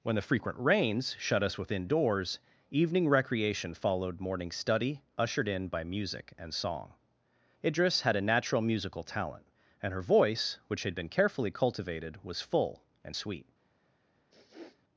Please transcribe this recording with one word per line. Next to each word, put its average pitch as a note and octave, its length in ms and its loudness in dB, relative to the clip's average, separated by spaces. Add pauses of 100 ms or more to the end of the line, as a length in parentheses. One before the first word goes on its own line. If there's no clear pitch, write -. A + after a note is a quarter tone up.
When A#2 120 0
the G2+ 80 2
frequent - 340 0
rains C3 600 2
shut G#2 240 2
us G2 160 0
within F#2+ 260 -2
doors, G#2 540 2 (320)
evening E3 360 2
recreation A2 680 2
followed F#2 440 0
morning F#2 300 -4
study, A#2+ 540 0 (120)
ushered A#2 320 0
in F#2 200 -2
by E2+ 160 -4
music F#2+ 560 -6
and E2 160 -10
song. C#2+ 380 -6 (720)
Idris E3+ 380 2
had A2+ 140 4
a G2+ 60 2
natural A2+ 420 2
musical F#2+ 400 -2
talent; E2+ 420 -6 (340)
and G2 140 -2
her F#2 80 -4
voice, A2 560 2 (120)
which G#2 120 -2
had F#2 140 -4
been E2+ 120 -6
carefully C#3+ 440 0
cultivated, F2 720 -2
was F2+ 180 -8
full - 420 0 (200)
and D2+ 120 -10
sweet. - 360 -8 (1500)